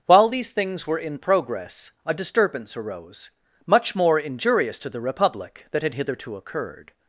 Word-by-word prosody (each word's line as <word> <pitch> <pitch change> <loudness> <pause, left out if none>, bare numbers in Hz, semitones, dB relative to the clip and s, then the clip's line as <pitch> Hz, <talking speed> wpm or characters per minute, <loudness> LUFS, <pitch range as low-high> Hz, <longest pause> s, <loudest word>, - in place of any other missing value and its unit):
While 200 +5 +10
these 245 -2 0
things 190 -6 -2
were 160 +1 -1
in 145 -3 -8
progress, 125 - 0
a - - 0
disturbance 190 - 0
arose, 90 -7 -9 0.4
much 230 -3 +5
more 170 -4 +4
injurious 150 - 0
to 140 - -7
the 120 -2 -9
republic 155 +10 -2
that 150 - -1
had 155 -6 -2
hitherto 125 -6 -6
occurred. 95 - -9
155 Hz, 160 wpm, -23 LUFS, 125-195 Hz, 0.4 s, While